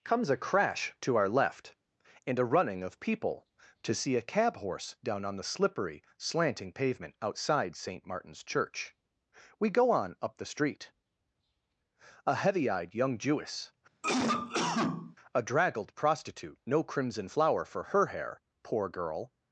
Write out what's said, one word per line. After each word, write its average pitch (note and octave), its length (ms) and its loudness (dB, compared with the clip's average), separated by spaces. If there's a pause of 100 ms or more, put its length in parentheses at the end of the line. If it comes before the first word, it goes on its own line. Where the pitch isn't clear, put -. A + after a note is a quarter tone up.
Comes A#3 280 2
a B2+ 60 4
crash - 640 2
to B2+ 140 2
our G2+ 140 4
left, A2+ 460 0 (500)
and B2 140 0
a B2+ 60 4
running A#2 360 2
of F#2 180 -8
people - 460 -2 (380)
to A#2 100 0
see C3 220 0
a A#2+ 60 2
cab A3 360 0
horse F#2 460 -6
down G2+ 200 -2
on G2+ 120 -4
the F#2 80 -8
slippery, A2+ 580 -2 (160)
slanting B2+ 560 -2
pavement B2 480 -4
outside A2+ 540 0
Saint - 280 -10
Martin's - 380 -10
Church. - 540 -4 (640)
We G#3+ 100 2
go A#3+ 220 4
on G2+ 280 2
up - 180 -4
the G2+ 140 -8
street. - 380 -2 (1400)
A C#3 80 2
heavy F3+ 340 2
eyed F2+ 280 -2
young B2 240 0
Jewess, - 540 -2 (1600)
a A#2+ 120 2
draggled C3 500 0
prostitute C3 720 -2
no D3 160 4
crimson A#2 460 -2
flower A#2+ 400 2
for F2 260 -6
her G3 140 6
hair, D#2 340 -8 (240)
poor G#2 240 -2
girl! F2 460 -4 (180)